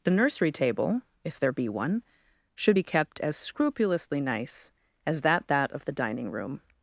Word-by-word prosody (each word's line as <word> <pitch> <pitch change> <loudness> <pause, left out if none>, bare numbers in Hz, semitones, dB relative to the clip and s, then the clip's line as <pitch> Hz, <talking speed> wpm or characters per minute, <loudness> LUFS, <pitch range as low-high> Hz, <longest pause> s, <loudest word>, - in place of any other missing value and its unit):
The 175 - +3
nursery 200 - +4
table, 145 - +1 0.2
if 170 -2 -8
there 135 -2 +3
be 125 -2 -2
one, 150 - -1 0.5
should 215 - +5
be 190 -3 +3
kept 155 -1 0
as 150 0 -2
scrupulously 210 - 0
nice 125 -3 -4 0.3
as 150 -1 -1
that 165 +2 +4
that 140 -1 +3
of - - -10
the - - -3
dining - - -3
room. - - -7
155 Hz, 175 wpm, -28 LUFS, 140-200 Hz, 0.5 s, should